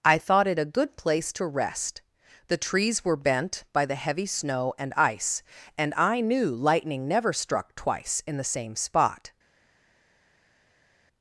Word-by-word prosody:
I 155 0 +8
thought 195 +5 +4
it 180 -3 0
a 150 - +1
good 280 - -1
place 160 -1 -1
to 190 - -3
rest; 140 -5 -3 0.5
the 175 - +2
trees 205 +6 +1
were 165 -4 +1
bent 140 +5 0
by 145 -1 +4
the 140 0 -4
heavy 165 +6 -2
snow 130 -8 -2
and 135 -2 -6
ice, - - +2 0.3
and 150 -1 -1
I 235 +1 +3
knew 230 - +1
lightning 150 0 +1
never 220 +8 +1
struck - - -3
twice - - -2
in 150 -3 -6
the 135 - -3
same 110 -1 -4
spot. - - +1
155 Hz, 155 wpm, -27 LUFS, 140-190 Hz, 0.5 s, I